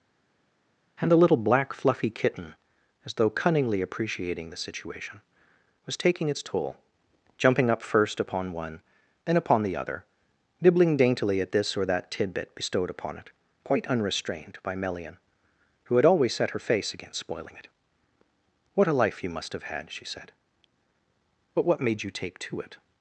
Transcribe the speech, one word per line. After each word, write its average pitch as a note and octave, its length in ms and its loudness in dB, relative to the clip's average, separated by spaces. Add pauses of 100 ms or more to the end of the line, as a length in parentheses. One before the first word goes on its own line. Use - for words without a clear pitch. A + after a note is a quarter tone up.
(1000)
And E3 100 2
the E3+ 60 8
little E3 200 8
black A#2+ 360 2
fluffy B2 380 0
kitten, E2+ 440 -4 (500)
as A#2 100 -12
though A2 160 2
cunningly B2+ 500 0
appreciating F2 720 -6
the E2 60 -14
situation, - 640 -12 (680)
was - 100 -8
taking F3 320 0
its C#3+ 140 -6
toll, D2+ 340 -6 (600)
jumping C3 340 4
up A#2 120 0
first - 360 2
upon F#2 340 -4
one, D#2+ 280 -8 (440)
then E3+ 120 2
upon B2 260 2
the F#2 140 -2
other, C2+ 280 -6 (560)
nibbling E3+ 380 4
daintily B2 420 2
at F#2 120 -2
this G#2 260 0
or G2 80 0
that F2+ 240 -2
tidbit F2+ 460 -4
bestowed F2+ 340 -4
upon D#2+ 300 -10
it, - 100 -20 (340)
quite C#3 240 0
unrestrained G2+ 760 -4
by F#2+ 120 -6
Melian, F2 420 -6 (680)
who A#2+ 120 2
had B2+ 80 6
always D#3 280 6
set - 180 -2
her G#2+ 80 -6
face - 360 -2
against - 240 -14
spoiling E2 380 -10
it. - 120 -20 (1040)
"What F#3+ 140 4
a D#3+ 60 0
life A#2 300 2
you F#2 60 -4
must D#2+ 240 -8
have F2 120 -10
had," D2+ 260 -10
she - 140 -16
said. - 260 -14 (1200)
"But E3+ 140 2
what D#3+ 140 2
made A2+ 220 0
you G2+ 80 -6
take - 280 -8
to - 200 -10
it?" - 180 -14 (240)